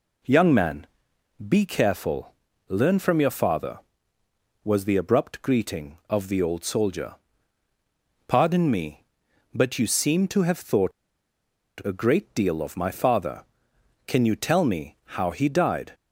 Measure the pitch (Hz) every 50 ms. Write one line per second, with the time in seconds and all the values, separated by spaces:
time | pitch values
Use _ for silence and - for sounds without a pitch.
0 | _ _ _ _ _ - 127 151 185 175 139 107 87 78 73 76 82 _ _ _
1 | _ _ _ _ _ _ _ _ 107 101 147 208 202 - - - 123 101 92 -
2 | - 85 76 65 - - _ _ _ _ _ _ _ _ 95 98 123 170 196 190
3 | - - 175 156 143 127 - - - 92 80 76 - 65 58 - _ _ _ _
4 | _ _ _ _ _ _ _ _ _ _ _ _ _ 104 104 101 95 104 98 95
5 | 85 - 113 135 156 - - - - - 131 117 104 - 101 80 76 73 76 _
6 | _ - 110 104 95 95 101 95 87 82 85 87 - - - 113 107 98 87 85
7 | 65 52 - _ _ _ _ _ _ _ _ _ _ _ _ _ _ _ _ _
8 | _ _ _ _ _ - - 127 156 170 170 180 170 151 117 92 80 76 - _
9 | _ _ _ _ _ _ _ _ _ _ - 117 127 127 - - 117 98 - -
10 | - 147 156 180 196 180 - 202 180 170 180 - - - - 107 95 87 _ _
11 | _ _ _ _ _ _ _ _ _ _ _ _ _ _ _ - - 104 92 -
12 | - 117 143 202 - _ _ - 101 90 80 80 76 71 - 90 87 92 - -
13 | - 131 120 104 85 78 60 - - _ _ _ _ _ _ _ _ _ _ _
14 | _ - - 131 120 113 104 - - - 156 185 180 123 92 80 71 69 _ _
15 | _ - - - 95 87 85 - 135 147 135 180 170 127 90 73 62 - - _
16 | _ _